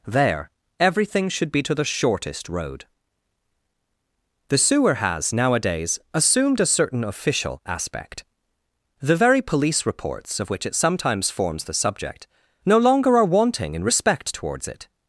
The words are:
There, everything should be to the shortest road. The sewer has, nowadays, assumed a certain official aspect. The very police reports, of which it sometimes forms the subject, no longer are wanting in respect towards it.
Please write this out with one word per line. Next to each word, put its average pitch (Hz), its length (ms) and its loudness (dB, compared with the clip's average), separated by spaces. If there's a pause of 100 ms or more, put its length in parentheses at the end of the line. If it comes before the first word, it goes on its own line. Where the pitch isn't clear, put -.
There, 104 440 0 (300)
everything 190 500 0
should 165 220 -4
be 143 120 0
to 156 120 -2
the 147 80 -2
shortest - 680 -2
road. 78 360 -8 (1600)
The 139 80 2
sewer 247 380 4
has, 87 360 -2
nowadays, 110 680 0 (140)
assumed 254 460 2
a 196 60 4
certain 127 380 0
official 101 640 -4
aspect. - 580 -8 (760)
The 143 140 4
very 247 260 4
police 151 440 0
reports, - 540 -6
of 101 100 -6
which 95 160 -4
it 107 100 -6
sometimes 147 540 0
forms 82 360 -4
the 82 80 -8
subject, - 540 -4 (380)
no 208 120 6
longer 262 400 4
are 202 140 4
wanting 196 420 2
in 82 100 -2
respect - 500 0
towards 69 340 -8
it. - 220 -14 (180)